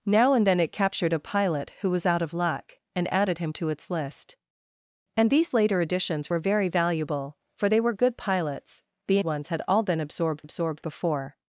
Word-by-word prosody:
Now 225 +6 +6
and 225 -6 +4
then 185 -2 +5
it 165 -3 +2
captured 195 -4 +1
a 165 - +1
pilot 170 -4 -1
who 195 - +1
was 180 0 0
'out 170 -1 +3
of 165 -1 -3
luck,' 170 -1 -3 0.2
and 180 0 -1
added 190 -2 +2
him 165 -2 -4
to 160 +1 -3
its 155 -1 -4
list; 165 - -4 0.8
and 225 0 +5
these 315 +3 +3
later 210 -6 +4
additions 170 -3 -1
were 170 -1 +1
very 195 +2 +1
valuable, 155 -5 -1 0.2
for 205 - +2
they 220 +1 +4
were 235 +1 +1
good 250 +3 +2
pilots; 175 -8 -3 0.2
the 195 0 +4
ones 150 -3 -3
had 165 -2 -2
all 210 +4 +4
been 175 -6 0
absorbed 155 0 -2
absorbed 155 0 -4
before. 150 -4 -4
175 Hz, 200 wpm, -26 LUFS, 155-200 Hz, 0.8 s, Now